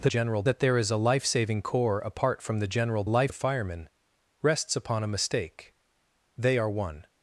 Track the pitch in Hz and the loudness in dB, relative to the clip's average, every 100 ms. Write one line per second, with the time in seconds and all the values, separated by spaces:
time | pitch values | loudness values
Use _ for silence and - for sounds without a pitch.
0 | 139 127 117 107 104 123 135 123 104 110 | 2 2 0 2 0 2 2 2 2 2
1 | 113 135 - 127 110 107 - 131 120 101 | 2 2 2 0 0 -2 -2 0 2 0
2 | 107 - 131 - - 110 104 117 117 110 | -4 -2 -2 -2 -4 -2 0 0 0 0
3 | 104 117 135 - 135 135 98 85 80 _ | 2 2 2 -2 -2 -2 -4 -8 -12 _
4 | _ _ _ _ 147 156 - - - 110 | _ _ _ _ 0 0 -2 -6 -2 -2
5 | 107 101 - 123 80 - - _ _ _ | -2 -2 -2 -2 -4 -12 -20 _ _ _
6 | _ _ _ - 123 127 110 104 92 76 | _ _ _ 0 2 2 0 -2 -4 -8
7 | - _ | -18 _